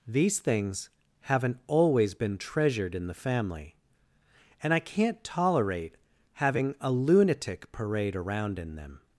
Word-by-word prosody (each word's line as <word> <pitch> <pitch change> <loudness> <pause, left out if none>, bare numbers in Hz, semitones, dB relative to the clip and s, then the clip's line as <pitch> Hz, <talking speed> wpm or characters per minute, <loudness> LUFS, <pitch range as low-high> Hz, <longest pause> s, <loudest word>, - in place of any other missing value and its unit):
These 165 - +3
things 100 -4 -2 0.3
haven't 130 -2 0
always 150 - +4
been 100 -1 -4
treasured 110 - 0
in 90 -1 -6
the 90 - -8
family, 90 - -4 0.9
and 150 - 0
I 165 - +5
can't 220 +7 -1
tolerate 110 - 0 0.4
having 140 -1 +1
a 135 - -2
lunatic 145 - +3
parade 105 -3 -3
around 100 +2 -4
in 80 -2 -10
them." 70 -2 -16
115 Hz, 130 wpm, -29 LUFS, 95-150 Hz, 0.9 s, I